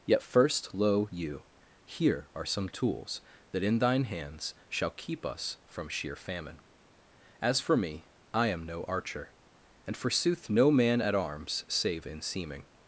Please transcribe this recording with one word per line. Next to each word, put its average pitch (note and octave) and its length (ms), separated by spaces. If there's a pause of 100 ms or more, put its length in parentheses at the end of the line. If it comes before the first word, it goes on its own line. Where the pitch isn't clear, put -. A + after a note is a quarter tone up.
Yet - 180
first - 500
lo G#2 380
you, D#2 320 (420)
here - 500
are D#2+ 100
some G2 240
tools - 520 (300)
that F#2 120
in A2 160
thine B2+ 260
hands D#2+ 500 (140)
shall - 220
keep - 340
us - 400
from D#2 240
sheer C#2+ 260
famine: D#2+ 460 (800)
as B2+ 200
for D#3 160
me E2+ 300 (260)
I A#2 140
am E2+ 180
no E2 200
archer; F2+ 480 (520)
and E2+ 120
forsooth - 520
no B2 220
man A#2+ 300
at G2+ 140
arms D#2 520
save E2 400
in D2+ 140
seeming." D2 440 (220)